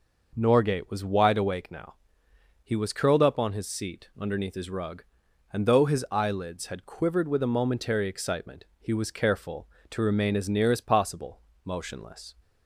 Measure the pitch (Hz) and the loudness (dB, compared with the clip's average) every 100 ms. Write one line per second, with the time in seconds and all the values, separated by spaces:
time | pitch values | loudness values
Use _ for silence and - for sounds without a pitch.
0 | _ _ _ 113 113 120 104 92 - 98 | _ _ _ 0 4 6 4 -2 -6 -8
1 | 95 101 107 107 98 92 - 78 - _ | 0 4 4 4 0 -2 -8 -16 -16 _
2 | _ _ _ _ _ _ _ 110 104 - | _ _ _ _ _ _ _ -2 -2 0
3 | 139 147 147 - 110 104 95 - 98 - | 4 6 4 2 -4 -4 -8 -8 -8 -10
4 | - - 101 101 95 92 90 92 82 87 | -20 -8 -4 -2 -4 -6 -8 -6 -8 -12
5 | _ _ _ _ _ 104 104 127 143 139 | _ _ _ _ _ -2 4 6 6 0
6 | - 101 104 98 85 87 - 95 - - | -2 -2 -2 -2 -8 -12 -12 -12 -12 -4
7 | 170 175 156 143 127 120 123 120 - 110 | -2 0 0 0 0 0 0 -2 -2 -2
8 | 98 - - 87 - - - _ - 110 | -2 -4 -6 -6 -8 -18 -20 _ -4 -2
9 | 110 - 110 98 - 76 - _ _ - | -4 0 2 2 -4 -12 -14 _ _ -2
10 | 110 104 104 101 92 104 113 117 - 110 | 0 2 2 0 0 2 2 2 2 2
11 | 98 82 71 - _ _ 92 90 - 65 | 2 -8 -14 -16 _ _ -8 -8 -8 -12
12 | 55 - - - _ _ | -14 -18 -20 -20 _ _